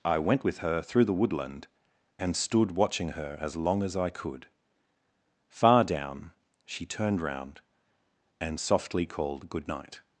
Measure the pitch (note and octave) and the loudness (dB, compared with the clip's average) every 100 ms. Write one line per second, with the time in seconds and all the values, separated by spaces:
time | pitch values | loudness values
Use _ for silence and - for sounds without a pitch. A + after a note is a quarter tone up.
0 | E2 D#2+ D#2+ C3 F#2+ - E2+ E2 D#2 A#2+ | 2 2 2 2 2 -2 -2 -2 2 4
1 | G#2+ F#2 A2 D2+ C2+ C#2+ - _ _ _ | 4 4 0 0 -6 -10 -16 _ _ _
2 | _ - F2+ E2+ - A2+ G#2+ F2+ G2+ - | _ -6 -4 -2 2 2 2 2 0 0
3 | E2 D#2 D2 D2+ D#2 E2 E2 G2 G2 F#2 | -6 -6 -8 -6 -6 -2 0 0 -2 -2
4 | F2+ - D#2+ C2 - _ _ _ _ _ | -4 -4 -8 -10 -16 _ _ _ _ _
5 | _ _ _ _ _ - A#2 A#2+ G2+ D#2 | _ _ _ _ _ 4 8 8 6 -2
6 | C#2+ C#2 E2 _ _ _ - - E2 - | -4 -10 -14 _ _ _ -16 -12 -10 -4
7 | G#2+ G2 D#2 C2+ C2+ C#2 _ _ _ _ | 0 0 -2 -4 -10 -16 _ _ _ _
8 | _ _ _ _ E2 D2+ - G2 - F#2 | _ _ _ _ -6 -4 2 2 2 -2
9 | E2+ - D2 C#2 E2 E2 D2+ D2 - - | -2 -4 -4 -6 -8 -8 -6 -8 -10 -20
10 | _ _ | _ _